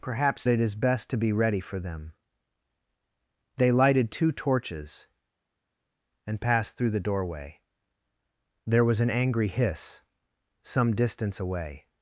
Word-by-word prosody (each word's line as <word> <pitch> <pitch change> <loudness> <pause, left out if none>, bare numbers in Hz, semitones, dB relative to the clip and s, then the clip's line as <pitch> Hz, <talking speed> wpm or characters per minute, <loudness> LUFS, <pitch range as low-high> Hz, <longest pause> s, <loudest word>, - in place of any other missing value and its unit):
"Perhaps 135 +1 -1
it 120 -1 +4
is 110 -3 0
best 125 +3 0
to 125 - -2
be 110 -1 +1
ready 110 -2 +1
for 95 +1 -8
them." 80 -3 -10 1.4
They 125 -1 +4
lighted 130 -2 +5
two 160 +7 +1
torches, 90 - -4 1.2
and 110 0 -5
passed 115 -1 +1
through 120 -2 0
the 105 -1 -1
doorway. 90 -7 -5 1.1
There 115 +1 +4
was 115 -1 +2
an 120 0 +2
angry 120 -3 +1
hiss, 105 -4 -2 0.6
some 120 -3 +1
distance 110 -3 -1
away. 85 -6 -7
115 Hz, 130 wpm, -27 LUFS, 95-125 Hz, 1.4 s, lighted